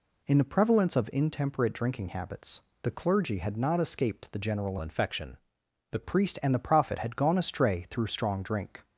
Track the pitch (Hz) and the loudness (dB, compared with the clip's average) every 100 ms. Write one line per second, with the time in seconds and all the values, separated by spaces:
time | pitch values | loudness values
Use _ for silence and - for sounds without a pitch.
0 | _ _ - 143 131 - 220 220 180 131 | _ _ 2 4 4 2 4 4 4 2
1 | 110 135 151 - 139 - 117 - 120 127 | 0 0 0 0 -4 0 0 0 -4 -2
2 | 92 92 87 - - - _ _ 120 - | -6 -6 -8 -8 -8 -10 _ _ -6 -2
3 | 170 202 175 98 104 107 139 175 160 - | 0 0 0 -2 -4 -2 0 2 0 2
4 | 123 - - 107 101 104 98 95 80 - | 0 -2 -10 -6 -2 -2 -2 -4 -4 -2
5 | 104 - 71 - _ _ _ _ _ 113 | -2 -4 -10 -14 _ _ _ _ _ -8
6 | - 190 202 - 135 123 - 156 - - | -2 0 0 0 0 0 4 2 2 -4
7 | 117 - 143 185 - - 120 90 - - | -6 0 0 2 -2 2 2 2 -4 -4
8 | 110 - 110 98 92 107 98 - _ | -2 0 0 -2 -2 -4 -4 -14 _